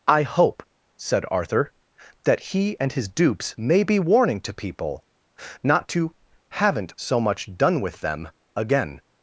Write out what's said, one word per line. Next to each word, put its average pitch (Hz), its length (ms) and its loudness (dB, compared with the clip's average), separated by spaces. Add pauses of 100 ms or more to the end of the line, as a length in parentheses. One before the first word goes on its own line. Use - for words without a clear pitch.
'I 151 160 4
hope,' 143 400 2 (340)
said - 320 -2
Arthur, 110 440 0 (500)
'that 135 160 4
he 202 400 -2
and 135 140 -2
his 113 140 -4
dupes 135 480 0
may 151 280 2
be 202 160 2
warning 180 420 2
to - 120 -10
people 82 520 -6 (560)
not 143 280 2
to 165 260 -2 (340)
haven't 139 460 -2
so - 240 -2
much 104 380 -2
done 151 240 2
with 92 200 -6
them 78 280 -6 (260)
again. 110 460 -2 (220)